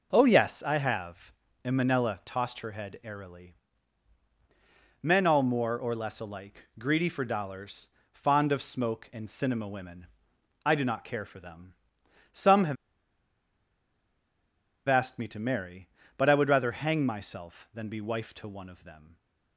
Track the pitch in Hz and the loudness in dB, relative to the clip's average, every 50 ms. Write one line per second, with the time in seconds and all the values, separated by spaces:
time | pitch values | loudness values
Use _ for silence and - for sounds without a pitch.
0 | _ _ - 214 277 262 208 139 107 98 - - - 143 151 151 139 131 113 98 | _ _ 6 6 8 10 8 8 6 6 -2 -6 -2 -2 0 0 2 0 -2 -2
1 | 87 87 85 - - - _ _ _ _ _ _ _ 123 131 131 127 127 131 127 | -4 -10 -14 -18 -20 -20 _ _ _ _ _ _ _ -2 0 2 2 2 2 2
2 | 123 113 98 90 _ - - 127 123 120 - - - 110 104 107 104 98 95 - | 2 0 -2 -4 _ -8 -4 -4 -4 -4 -6 -10 -10 -10 -8 -8 -10 -10 -12 -14
3 | - 113 104 101 98 90 87 87 90 87 85 _ _ _ _ _ _ _ _ _ | -14 -12 -12 -12 -12 -14 -16 -18 -20 -20 -20 _ _ _ _ _ _ _ _ _
4 | _ _ _ _ _ _ _ _ _ _ _ _ _ _ _ _ _ _ _ _ | _ _ _ _ _ _ _ _ _ _ _ _ _ _ _ _ _ _ _ _
5 | - 151 180 196 190 170 156 143 131 123 123 120 117 113 117 120 131 120 120 113 | 0 2 2 4 6 6 4 6 4 2 2 0 0 0 -2 -2 -2 -4 -2 -2
6 | 110 107 - - 113 104 101 95 98 101 _ - - _ _ - 110 139 151 160 | -4 -6 -6 -8 -10 -8 -10 -10 -12 -14 _ -20 -20 _ _ -8 -2 0 0 2
7 | 175 170 - - 131 110 113 104 101 95 95 95 101 104 - - - _ _ _ | 0 -2 -2 -4 -4 -2 -2 -4 -4 -6 -8 -12 -12 -14 -14 -16 -16 _ _ _
8 | _ _ _ - - 143 143 147 147 147 143 131 - - - 131 123 113 113 - | _ _ _ -2 2 4 4 4 4 2 0 -2 -2 -8 -4 -2 -2 -2 -2 -6
9 | - - - 117 110 104 - - 143 127 123 113 107 101 101 101 92 87 87 90 | -10 -14 -12 -12 -10 -8 -6 -2 -2 -2 -2 -2 -4 -6 -10 -10 -12 -12 -16 -18
10 | 87 - _ _ _ _ _ _ _ _ _ _ _ 147 156 147 135 123 113 101 | -20 -20 _ _ _ _ _ _ _ _ _ _ _ 0 2 2 2 -2 -2 -4
11 | - - 123 110 101 - - 95 82 87 82 85 90 92 - _ _ _ _ _ | -6 -8 -8 -8 -8 -10 -14 -16 -14 -14 -14 -16 -20 -20 -20 _ _ _ _ _
12 | _ _ _ _ _ _ _ - - 196 190 208 190 147 139 - _ _ _ _ | _ _ _ _ _ _ _ 0 6 6 6 6 6 2 -2 -6 _ _ _ _
13 | _ _ _ _ _ _ _ _ _ _ _ _ _ _ _ _ _ _ _ _ | _ _ _ _ _ _ _ _ _ _ _ _ _ _ _ _ _ _ _ _
14 | _ _ _ _ _ _ _ _ _ _ _ _ _ _ _ _ _ 139 131 127 | _ _ _ _ _ _ _ _ _ _ _ _ _ _ _ _ _ 4 4 4
15 | 123 - - - 117 107 - 107 110 127 131 107 92 87 90 95 92 _ _ _ | 4 2 -8 -8 -8 -8 -8 -6 -4 -2 -2 -2 -4 -8 -14 -18 -20 _ _ _
16 | - - _ - 139 143 147 143 147 139 143 135 123 120 113 - 135 156 160 156 | -20 -20 _ 2 4 4 6 4 6 4 4 4 2 0 -4 -4 -2 -2 0 0
17 | 143 123 110 101 95 - - 95 87 87 - - - _ _ 113 110 104 110 110 | 0 -2 -4 -6 -8 -10 -10 -12 -12 -14 -16 -20 -20 _ _ -12 -10 -8 -8 -8
18 | 104 107 117 117 110 - - - - 107 98 98 92 92 90 - - 87 78 78 | -4 -4 -4 -4 -6 -10 -16 -14 -14 -12 -12 -12 -14 -16 -18 -20 -20 -20 -20 -20
19 | 76 80 85 _ _ _ _ _ _ _ _ | -20 -20 -20 _ _ _ _ _ _ _ _